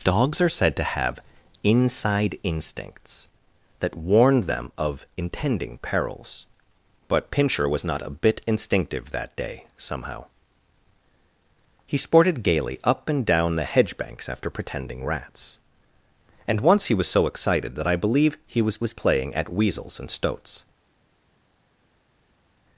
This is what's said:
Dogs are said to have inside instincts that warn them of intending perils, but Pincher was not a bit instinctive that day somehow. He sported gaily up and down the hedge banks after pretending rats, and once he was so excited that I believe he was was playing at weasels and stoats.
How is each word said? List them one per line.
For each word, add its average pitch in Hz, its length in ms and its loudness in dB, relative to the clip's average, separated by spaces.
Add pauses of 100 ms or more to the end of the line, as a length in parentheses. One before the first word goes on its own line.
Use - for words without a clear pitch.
Dogs 117 380 2
are 175 80 4
said 85 280 2
to 82 60 -2
have 65 360 -4 (440)
inside 107 800 2
instincts - 840 -6 (540)
that 87 160 -4
warn 107 500 4
them 60 280 -6
of 76 300 -4 (100)
intending 87 640 -4
perils, - 680 -4 (600)
but - 220 0
Pincher 131 400 0
was 73 140 0
not 78 200 -2
a 73 120 -8
bit 110 320 2
instinctive 90 640 0
that 58 240 -6
day 57 300 -8 (120)
somehow. 62 480 -8 (1600)
He - 120 -2
sported 165 440 4
gaily 73 420 0
up - 260 0
and 147 140 0
down 85 340 2
the 80 60 0
hedge 107 320 2
banks 57 320 -8
after - 220 -6
pretending 64 560 -8
rats, - 540 -8 (880)
and 107 140 0
once 185 260 4
he 117 80 4
was 92 120 0
so 90 200 4
excited 71 480 -2
that - 100 -4
I 87 100 2
believe 127 520 0
he 117 160 0
was 107 160 0
was 120 140 -4
playing 69 420 0
at - 160 -4
weasels 95 480 -2
and 67 100 -8
stoats. - 560 -4 (2000)